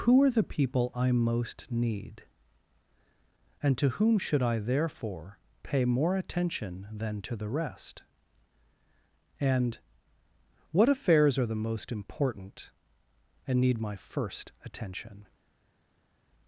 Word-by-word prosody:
Who 255 +3 +8
are 275 - +6
the 235 -2 +4
people 130 - 0
I 125 +1 +2
most 120 +1 0
need, 115 -3 -3 1.4
and 140 -3 +3
to 140 - +3
whom 220 - +3
should 150 -7 +1
I, 120 -2 +2
therefore, 110 - -3 0.2
pay 135 -3 0
more 145 +10 +2
attention 125 - -3
than 105 -1 -5
to 120 +5 -5
the 105 -1 -6
rest? 150 +4 -5 1.4
And, 130 -4 +1 0.9
what 210 - +6
affairs 160 - +5
are 130 - +3
the 110 - -3
most 110 +1 -4
important, 105 -2 -5 0.7
and 125 -1 +2
need 125 -2 +3
my 105 -2 -4
first 95 - -6
attention?" 100 +1 -9
125 Hz, 115 wpm, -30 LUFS, 110-150 Hz, 1.4 s, Who